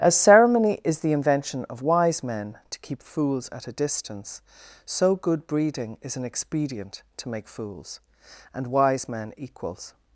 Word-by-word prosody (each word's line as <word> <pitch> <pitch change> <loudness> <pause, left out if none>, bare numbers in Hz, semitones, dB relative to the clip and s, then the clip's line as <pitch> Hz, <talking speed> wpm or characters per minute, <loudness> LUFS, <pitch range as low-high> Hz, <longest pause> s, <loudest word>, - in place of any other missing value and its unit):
As 175 0 +6
ceremony 215 +3 +8
is 160 -1 -1
the 160 - 0
invention 140 -3 0
of 130 - -13
wise 170 0 +2
men 105 -3 -8
to - - -8
keep 140 - -11
fools 140 -5 -3
at - - -13
a - - -9
distance, 110 -8 -5 0.4
so 185 +1 +2
good 165 -4 -3
breeding 150 -8 -4
is 135 -1 -7
an 125 - -6
expedient 125 -6 -6
to - - -9
make 110 -3 -9
fools 105 -5 -12 0.5
and 130 +1 -8
wise 135 +1 +1
men 110 -2 -9
equals. 135 -3 -12
140 Hz, 160 wpm, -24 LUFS, 120-160 Hz, 0.5 s, ceremony